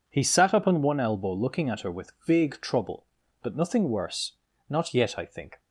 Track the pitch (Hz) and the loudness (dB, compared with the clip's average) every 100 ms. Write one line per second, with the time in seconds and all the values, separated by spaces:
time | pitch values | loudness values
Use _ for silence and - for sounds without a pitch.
0 | _ 143 127 - 190 214 190 170 143 147 | _ -2 2 4 6 4 4 2 2 0
1 | 117 104 98 92 120 - 143 101 95 90 | 0 0 -2 -2 -2 -2 -4 -4 -6 -8
2 | - _ - 165 151 - - 127 98 - | -12 _ 0 2 2 -4 -2 -2 -2 -10
3 | _ _ _ _ 120 113 175 240 170 107 | _ _ _ _ -8 -4 -2 0 0 -2
4 | 85 - - _ _ _ _ 147 165 123 | -4 -6 -10 _ _ _ _ -4 0 0
5 | 113 - 82 - 69 - _ | 0 -2 -10 -14 -16 -20 _